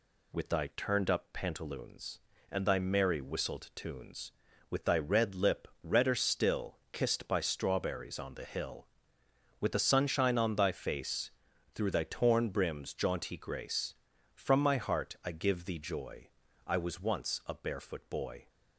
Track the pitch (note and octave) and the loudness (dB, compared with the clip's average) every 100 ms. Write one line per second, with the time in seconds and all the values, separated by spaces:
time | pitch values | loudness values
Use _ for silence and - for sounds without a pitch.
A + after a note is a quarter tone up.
0 | _ _ _ E2 - D#2+ D2 - - G2+ | _ _ _ -4 0 -2 -2 -6 0 2
1 | F#2+ F2+ _ - F#2 D#2+ D#2 C2+ A1 G1+ | 4 0 _ -4 -4 -4 -6 -6 -8 -12
2 | - - _ - _ G2 G2 F#2+ F#2 G2 | -14 -14 _ -20 _ -2 2 2 4 4
3 | F#2+ D#2 C2+ D#2 - C#2+ - - E2+ C2+ | 4 2 -2 -4 -2 -6 -10 -10 -8 -8
4 | A#1 - - _ _ - _ F#2 - E2+ | -12 -12 -14 _ _ -20 _ -2 2 2
5 | D2 G#2 A2+ F#2+ G2 - - - E2 A2 | 4 2 2 4 2 2 -6 -16 2 2
6 | B2 B2 - - G#2 D2 A#1 - _ - | 4 0 0 2 2 2 -4 -12 _ -4
7 | B2+ - - F2+ - - G2+ F#2+ D#2 C2 | -2 -2 0 0 0 0 2 2 0 -4
8 | B1+ - C2+ C2+ C2+ F#2 C#2 B1 - _ | -8 -10 -10 -10 -6 -4 -4 -8 -16 _
9 | _ _ _ _ _ _ G#2 G#2 - C3+ | _ _ _ _ _ _ 0 0 4 4
10 | C#3 - B2+ B2 A2+ G#2 G2 - - D2 | 4 2 2 4 2 4 2 2 -4 -4
11 | C2+ - - _ _ _ _ - G2+ E2+ | -4 -8 -8 _ _ _ _ -2 0 2
12 | E2 - A#2+ A#2 A#2 G2 F2+ D2 C#2+ - | -2 2 4 4 2 2 0 0 -8 -2
13 | G2 F2+ - F2 - C#2 A1+ - - - | 0 0 -4 -8 -6 -8 -4 -6 -6 -12
14 | _ _ _ - - C#3 C#3+ C3+ - E2 | _ _ _ -12 2 4 4 2 0 0
15 | D2 - - D#2+ G2 F2+ F2 E2 D#2 D#2 | -2 -8 -8 0 0 0 -2 -6 -4 -4
16 | B1+ A1+ - _ _ _ - F2+ E2+ E2+ | -6 -12 -18 _ _ _ -2 0 0 -2
17 | G2+ F2 D2 - - D#2+ D#2 C#2 - - | -2 -2 -2 -6 -6 -6 -4 -6 -8 -12
18 | _ D#2 C2 A#1+ - _ _ | _ -4 -4 -8 -16 _ _